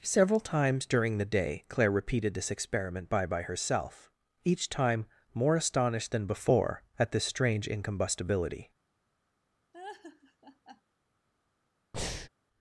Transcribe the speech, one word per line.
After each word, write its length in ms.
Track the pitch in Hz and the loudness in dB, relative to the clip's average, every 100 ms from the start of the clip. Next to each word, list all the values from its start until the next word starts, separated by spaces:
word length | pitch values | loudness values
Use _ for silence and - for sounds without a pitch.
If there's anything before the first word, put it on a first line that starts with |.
Several 360 | - 214 190 220 | 2 2 4 2
times 480 | - 156 139 131 - | 0 2 2 0 2
during 320 | 123 113 107 | 2 2 0
the 60 | |
day 380 | 101 104 85 78 _ | 0 0 0 -4 _
Claire 220 | - 107 | 2 4
repeated 420 | 98 - 120 107 | 4 2 0 0
this 160 | 92 - | -2 -4
experiment 580 | 101 - 113 95 90 85 | -6 -2 -2 -2 -6 -2
by 200 | 107 90 | 0 0
by 160 | 87 | -2
herself, 640 | 87 90 - 120 - - - _ _ _ | -4 -6 -2 -2 -2 -14 -20 _ _ _
each 240 | 180 180 - | 0 0 -2
time 380 | - 123 113 110 _ _ | 0 0 0 -4 _ _
more 200 | 113 135 | 0 2
astonished 540 | 160 - 135 123 113 - | 2 2 2 2 0 -2
than 160 | 117 | -4
before 560 | 101 104 - 123 - - _ - | -2 0 4 4 4 -4 _ -4
at 100 | 117 | 0
this 140 | 110 | 0
strange 420 | - - 127 107 107 | -4 0 0 0 -4
incombustibility. 1000 | 107 101 98 95 - 90 98 82 71 - _ _ _ _ _ _ _ _ _ _ 339 381 381 330 _ 269 _ - _ - 262 _ _ _ _ _ _ _ _ _ _ _ - - - - _ _ _ | -6 -4 -2 -2 -2 -2 0 -2 -6 -14 _ _ _ _ _ _ _ _ _ _ -16 -14 -14 -20 _ _ _ -20 _ -20 -20 _ _ _ _ _ _ _ _ _ _ _ -8 -8 -8 -14 _ _ _